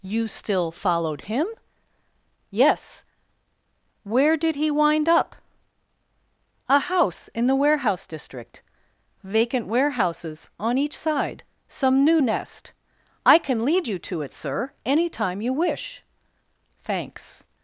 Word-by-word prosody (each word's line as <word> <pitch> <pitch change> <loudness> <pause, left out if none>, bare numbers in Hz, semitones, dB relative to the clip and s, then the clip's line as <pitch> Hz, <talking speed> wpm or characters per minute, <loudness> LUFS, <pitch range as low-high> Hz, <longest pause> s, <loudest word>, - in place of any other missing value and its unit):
"You 225 +4 -2
still 185 -5 -2
followed 165 -4 -1
him?" 240 +10 -1 1.0
"Yes." - - +1 1.0
"Where 260 +9 +3
did 320 0 0
he 305 +2 0
wind 300 +1 +3
up?" 335 0 +3 1.3
"A 280 +1 +6
house 350 - 0
in 230 +1 0
the 265 +1 +3
warehouse 275 - +1
district. 135 -6 -11 0.6
Vacant 225 +5 0
warehouses 195 - -1
on 235 +5 0
each 295 +2 -1
side. 310 -2 -2 0.2
Some 265 0 +2
new 320 +2 +5
nest. 255 -7 -2 0.5
I - - +10
can 250 -8 -2
lead 345 +2 +2
you 200 -4 -2
to 170 -1 -5
it, 140 - -7
sir, 195 - -5
any 320 +6 +2
time 185 - -3
you 245 +3 -1
wish." 350 - -2 0.8
"Thanks." - - -7
255 Hz, 120 wpm, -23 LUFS, 195-300 Hz, 1.3 s, I